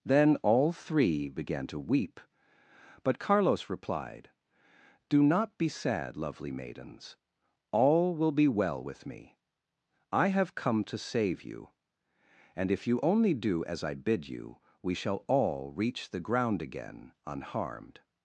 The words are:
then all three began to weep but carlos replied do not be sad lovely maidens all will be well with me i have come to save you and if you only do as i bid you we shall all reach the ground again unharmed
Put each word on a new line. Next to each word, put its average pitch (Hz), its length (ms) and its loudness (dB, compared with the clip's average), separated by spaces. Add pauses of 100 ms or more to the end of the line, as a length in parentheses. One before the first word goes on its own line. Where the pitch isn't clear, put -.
then 147 340 6
all 123 340 4
three 90 580 0
began 67 380 -4
to 76 120 -8
weep 107 400 -2 (840)
but 131 160 0
carlos 190 500 2
replied 67 600 -6 (800)
do 147 120 6
not 175 380 2
be 165 100 2
sad 76 480 -4
lovely 73 360 -6
maidens 62 680 -12 (560)
all 160 420 4
will 160 160 2
be 147 160 4
well 90 360 2
with 65 260 -10
me 58 320 -14 (760)
i 143 160 2
have 190 280 0
come 110 300 0
to 113 120 -8
save 104 460 -2
you 55 260 -12 (840)
and 92 160 -2
if 95 160 0
you 120 140 0
only 202 340 4
do 104 300 0
as 85 200 -6
i 73 100 -4
bid 73 340 -2
you 58 300 -12 (240)
we 90 120 0
shall - 340 -4
all 78 440 0
reach 110 380 -4
the 95 100 -6
ground 107 420 -2
again 57 520 -12 (120)
unharmed 67 760 -8 (240)